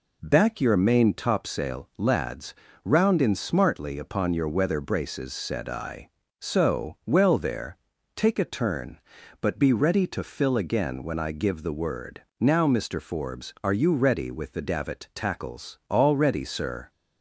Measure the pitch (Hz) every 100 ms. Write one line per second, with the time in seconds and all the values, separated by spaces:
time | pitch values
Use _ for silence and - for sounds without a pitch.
0 | _ _ 80 147 220 - 123 98 101 120
1 | 110 92 123 107 - - 71 64 - -
2 | 107 107 62 67 - - - _ 92 151
3 | 196 175 120 95 - 175 190 - 73 71
4 | 76 101 90 85 78 82 95 78 69 95
5 | 69 - 65 - - 64 60 60 - -
6 | - _ _ _ - 196 147 69 58 -
7 | - 156 196 123 73 57 60 - _ _
8 | _ - 220 220 170 - 113 76 64 76
9 | _ - - - 107 - 139 110 147 185
10 | 90 - 82 - 135 123 82 113 76 65
11 | 78 82 80 78 101 82 76 76 80 62
12 | 62 - _ _ 120 165 160 120 - 82
13 | - 82 67 64 - - 98 101 165 147
14 | 135 95 64 67 73 87 76 80 73 -
15 | - - 104 85 64 60 - - _ 107
16 | 143 139 147 82 65 - 69 60 64 _
17 | _ _